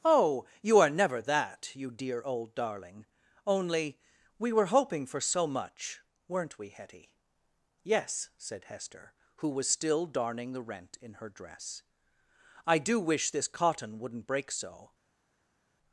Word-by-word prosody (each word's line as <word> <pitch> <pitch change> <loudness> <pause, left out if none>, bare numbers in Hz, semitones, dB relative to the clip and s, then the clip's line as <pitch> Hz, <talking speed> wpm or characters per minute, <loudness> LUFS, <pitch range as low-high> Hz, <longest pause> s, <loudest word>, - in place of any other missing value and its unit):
"Oh, 320 -1 +6 0.2
you 215 0 +9
are 160 - +9
never 185 +6 +2
that, 150 -2 -1
you 135 -1 -8
dear 120 0 -5
old 115 -4 -5
darling; 100 0 -7 0.4
only, 170 -7 0 0.4
we 235 +2 0
were 215 -1 +4
hoping 195 - +4
for 140 +2 -6
so 175 -2 +3
much, 135 -5 -6 0.3
weren't 180 -5 -4
we, 105 -1 -11
Hetty?" - - -19 0.7
"Yes," - - 0
said - - -10
Hester, - - -13 0.2
who 155 - -2
was 135 -2 -1
still 160 +2 +3
darning 120 -3 -4
the 130 - -6
rent 100 -6 -12
in 115 -4 -18
her 110 - -10
dress. 100 - -12 0.8
"I 165 -1 +6
do 230 +7 +2
wish 160 -6 +2
this - - 0
cotton 140 -11 0
wouldn't 120 -2 -9
break 135 +1 -2
so." - - -7
140 Hz, 145 wpm, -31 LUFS, 120-175 Hz, 0.8 s, you